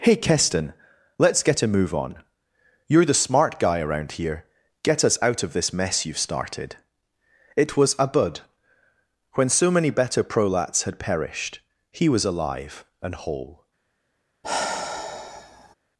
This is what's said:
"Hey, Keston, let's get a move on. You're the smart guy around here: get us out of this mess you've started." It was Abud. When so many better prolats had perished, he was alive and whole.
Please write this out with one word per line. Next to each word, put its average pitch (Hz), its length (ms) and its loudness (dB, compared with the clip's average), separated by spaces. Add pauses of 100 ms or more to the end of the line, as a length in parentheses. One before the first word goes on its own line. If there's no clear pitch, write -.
"Hey, 233 120 6
Keston, 85 580 2 (460)
let's 165 240 4
get 147 180 2
a 120 60 0
move 98 260 2
on. 69 220 -4 (720)
You're 165 180 6
the 143 180 2
smart 135 360 0
guy 85 220 2
around 76 320 -4
here: 80 320 -6 (360)
get 151 220 0
us 127 180 2
out 117 220 0
of 87 80 -6
this 85 220 -2
mess 92 320 -2
you've 78 200 -6
started." - 520 -8 (800)
It 143 180 2
was 139 240 4
Abud. 131 400 0 (920)
When 131 160 2
so 175 220 2
many 165 180 2
better 123 340 0
prolats 95 600 0
had - 220 -8
perished, - 540 -4 (320)
he - 160 0
was 117 160 2
alive 76 600 -6 (180)
and 92 100 -6
whole. 71 520 -10 (2250)